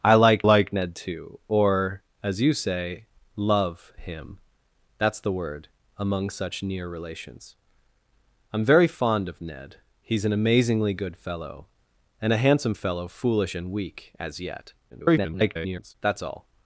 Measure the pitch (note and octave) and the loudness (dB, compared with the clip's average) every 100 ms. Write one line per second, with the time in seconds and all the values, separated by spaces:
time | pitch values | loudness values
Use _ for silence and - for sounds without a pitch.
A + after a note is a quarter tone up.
0 | G#2 A2 A2+ A2 G#2+ G#2+ F#2+ G2 F2+ E2+ | 6 8 8 6 6 6 4 -2 -4 -6
1 | - E2 D#2 - - G#2+ G2+ F#2+ F#2+ G2+ | -10 -10 -12 -20 -2 2 4 2 -2 -6
2 | _ _ G#2 G2 C3+ D3 G#2 F2+ F2 F2 | _ _ -6 0 0 0 -4 -4 -6 -10
3 | - _ _ - G#2 G#2 F#2 E2+ - - | -16 _ _ -4 0 2 0 -6 -20 -14
4 | - D#2+ C#2+ F#2+ _ _ _ _ _ _ | -12 -12 -14 -18 _ _ _ _ _ _
5 | G#2+ - G#2 F#2 D#2+ D2 - _ _ - | -2 0 -4 -4 -4 -8 -14 _ _ -6
6 | G2+ G2 G2 - F#2 - G2 F#2+ F2 E2+ | -2 -2 -4 -6 -8 -6 -6 -6 -8 -10
7 | E2 E2 - A#1+ - _ _ _ _ _ | -10 -12 -14 -18 -20 _ _ _ _ _
8 | _ _ _ _ _ A2 A2 D#3 E3+ - | _ _ _ _ _ -2 4 6 6 2
9 | A#2+ G#2+ F2+ - E2 C#2 C#2 - _ _ | 0 2 -2 -8 -12 -12 -16 -20 _ _
10 | _ A2+ G#2 G#2 A2+ A#2+ A#2+ A2 G#2+ F#2 | _ -2 0 2 4 4 4 2 0 -2
11 | F#2+ E2 - E2+ D2+ C#2+ - _ _ _ | -6 -8 -10 -8 -10 -14 -18 _ _ _
12 | _ _ A2 A2 C3+ C#3+ A#2 G#2 F#2+ F2 | _ _ 0 4 4 4 2 -2 -4 -4
13 | F2 - B2 A2 F#2 F2 F2+ G2+ F2 - | -8 -4 0 2 0 -4 -6 -6 -6 -10
14 | - - E2 D2+ F2 - - _ _ - | -20 -10 -10 -8 -10 -10 -16 _ _ -6
15 | - D#3+ F#2 F2+ A2 - F2 F2+ - - | -2 0 -2 0 -2 0 -6 -8 -12 -4
16 | G#2 G2+ E2 - _ _ | -4 -2 -8 -10 _ _